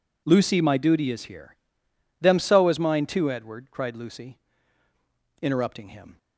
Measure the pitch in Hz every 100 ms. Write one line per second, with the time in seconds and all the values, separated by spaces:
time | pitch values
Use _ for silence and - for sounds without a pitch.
0 | _ _ 156 190 185 185 160 135 151 160
1 | 135 113 - 87 71 _ _ _ _ _
2 | _ _ 175 185 - 202 180 151 165 151
3 | 147 196 147 123 110 110 131 - 127 117
4 | 117 - 123 - _ _ _ _ _ _
5 | _ _ _ _ 147 131 120 - 101 98
6 | 92 - _